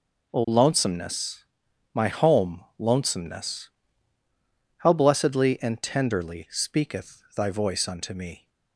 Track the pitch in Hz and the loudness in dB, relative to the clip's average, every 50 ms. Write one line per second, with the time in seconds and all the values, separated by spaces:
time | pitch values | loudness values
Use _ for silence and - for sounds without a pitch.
0 | _ _ _ _ _ _ - 135 117 117 113 117 131 151 165 - - 98 87 85 | _ _ _ _ _ _ -2 -2 0 4 6 6 6 6 4 2 -2 -2 -4 -4
1 | 90 92 - - - - - - _ _ _ _ _ _ _ _ _ _ _ 117 | -8 -8 -8 -8 -8 -10 -10 -14 _ _ _ _ _ _ _ _ _ _ _ 0
2 | 110 110 - - - 160 156 120 95 90 82 85 - _ _ - 110 113 120 139 | 0 0 2 2 4 4 6 4 2 0 -6 -12 -16 _ _ -4 0 0 0 2
3 | 135 - - 95 85 82 92 92 - - - - - _ _ _ _ _ _ _ | 0 -2 -6 -6 -8 -10 -12 -10 -10 -12 -12 -12 -16 _ _ _ _ _ _ _
4 | _ _ _ _ _ _ _ _ _ _ _ _ _ _ _ _ - 165 175 156 | _ _ _ _ _ _ _ _ _ _ _ _ _ _ _ _ 2 2 4 6
5 | 139 143 143 - - 147 135 135 131 131 131 - - 117 113 - - - - 139 | 6 4 4 4 0 0 2 2 2 2 0 0 -2 -4 -4 -4 -8 -4 -2 -2
6 | 135 120 110 92 85 82 85 85 80 _ - - - - - 156 151 - - 95 | 0 0 0 -2 -2 -6 -10 -12 -14 _ -8 -8 -8 -2 -2 -4 -2 -2 -6 -10
7 | - - - _ _ _ _ - 104 101 92 107 104 98 92 - - - 92 87 | -10 -12 -20 _ _ _ _ -2 -2 -2 -2 -2 -2 -2 -2 -4 -6 -6 -6 -10
8 | - - 95 92 90 87 82 - _ _ _ _ _ _ _ | -10 -10 -10 -10 -10 -10 -12 -16 _ _ _ _ _ _ _